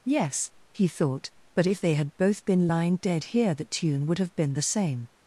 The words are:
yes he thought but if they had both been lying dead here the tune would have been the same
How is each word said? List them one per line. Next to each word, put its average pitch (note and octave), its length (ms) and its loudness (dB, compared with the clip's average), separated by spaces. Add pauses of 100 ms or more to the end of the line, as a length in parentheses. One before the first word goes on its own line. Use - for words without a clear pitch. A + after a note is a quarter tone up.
yes B3+ 480 -2 (220)
he G3 140 2
thought C#3+ 420 -2 (240)
but F3 140 2
if F#3 160 -2
they E3 140 2
had D3 220 -2
both G3+ 280 0
been F3+ 240 4
lying E3+ 300 2
dead E3+ 260 -2
here A3+ 300 0
the C#3+ 100 -6
tune D3 420 -2
would E3+ 120 0
have F3+ 180 -2
been C#3+ 180 0
the D3 80 -2
same C#3 460 -2 (180)